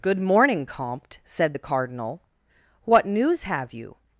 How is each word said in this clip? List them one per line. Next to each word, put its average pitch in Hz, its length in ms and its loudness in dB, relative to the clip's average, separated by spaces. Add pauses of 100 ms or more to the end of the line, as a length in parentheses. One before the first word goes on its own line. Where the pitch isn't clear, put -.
"Good 190 180 0
morning, 190 460 4
comte," 127 640 -10
said 156 300 -2
the 143 60 -10
cardinal; 127 600 -4 (640)
"what 226 220 6
news 240 380 0
have 143 280 -6
you?" 113 240 -16 (240)